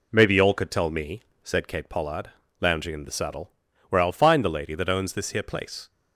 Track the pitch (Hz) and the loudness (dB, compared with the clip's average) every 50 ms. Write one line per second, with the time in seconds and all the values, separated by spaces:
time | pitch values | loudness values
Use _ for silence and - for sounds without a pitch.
0 | _ _ - 110 110 98 98 95 95 98 98 - 95 - - 101 87 80 80 80 | _ _ 6 6 6 8 8 6 6 4 4 0 -4 -4 -2 -2 -2 0 -2 -4
1 | 76 76 95 - _ _ _ _ _ - - 87 85 - - 82 - _ - 87 | -6 -8 -12 -14 _ _ _ _ _ -4 -4 -4 -4 -4 -10 -10 -10 _ -8 -6
2 | 80 73 78 90 104 - _ _ _ _ _ _ 95 87 85 78 82 85 80 76 | -6 -6 -8 -10 -12 -14 _ _ _ _ _ _ 0 0 0 0 -2 -8 -8 -10
3 | 71 - - - - 76 - 73 - _ _ _ _ _ _ _ _ _ 95 92 | -10 -10 -8 -6 -6 -6 -6 -10 -14 _ _ _ _ _ _ _ _ _ 2 2
4 | 87 87 - - 147 156 165 147 107 90 78 76 73 - 78 80 90 87 92 95 | 2 2 2 4 4 4 4 4 2 0 -2 -4 -6 -8 -6 -6 -2 -2 -2 -2
5 | 95 92 - 104 101 - - 107 - - - - - - - - - _ _ _ | -2 -4 -6 -8 -8 -6 -8 -8 -8 -8 -10 -10 -10 -10 -14 -18 -18 _ _ _
6 | _ _ _ | _ _ _